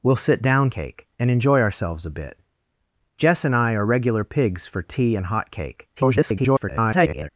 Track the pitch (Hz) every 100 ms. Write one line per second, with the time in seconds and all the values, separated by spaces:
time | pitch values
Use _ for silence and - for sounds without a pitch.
0 | 127 131 - 123 123 131 135 95 67 -
1 | _ - 123 123 131 139 107 - 90 82
2 | 82 73 73 - _ _ _ _ _ _
3 | _ - 156 170 147 123 117 107 104 123
4 | 120 110 104 147 117 90 - 98 - -
5 | 120 107 90 110 - - 71 - - -
6 | 131 113 - - 127 135 101 - 113 175
7 | 170 - 73